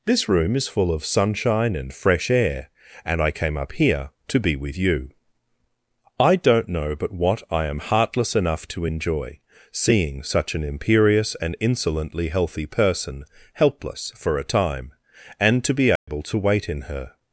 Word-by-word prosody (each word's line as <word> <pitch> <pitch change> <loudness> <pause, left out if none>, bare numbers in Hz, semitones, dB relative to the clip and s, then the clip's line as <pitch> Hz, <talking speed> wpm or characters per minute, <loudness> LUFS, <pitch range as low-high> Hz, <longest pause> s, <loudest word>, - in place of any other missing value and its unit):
"This 235 +2 +3
room 95 +3 +2
is 135 -1 0
full 95 -5 0
of 80 -1 -4
sunshine 110 +2 +1
and 65 -3 -8
fresh 95 - +1
air, 95 - +1 0.4
and 80 0 0
I 75 - +3
came 75 0 -3
up 70 -2 -7
here 70 0 +2 0.2
to 135 - +3
be 85 - +1
with 70 +5 -8
you. 90 -9 0 1.1
I 180 +4 +6
don't 115 -10 +4
know 75 -4 -3
but - - -5
what 90 +4 0
I 80 -1 0
am 75 0 -5
heartless 115 +5 +1
enough 80 -5 0
to 85 - -5
enjoy 80 -1 -4 0.3
seeing 80 - +1
such - - -1
an 80 -2 -3
imperious 105 +8 +3
and 85 +1 -3
insolently 85 -8 -1
healthy 85 -3 -2
person 70 -2 -1 0.3
helpless - - -1
for - - -1
a - - -5
time, 65 0 -1 0.5
and 110 +4 +4
to 140 - +1
be 130 -4 +4
able 75 0 -2
to 110 - -3
wait 100 0 +1
in 70 - -5
her." 65 -2 -10
85 Hz, 170 wpm, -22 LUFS, 75-110 Hz, 1.1 s, I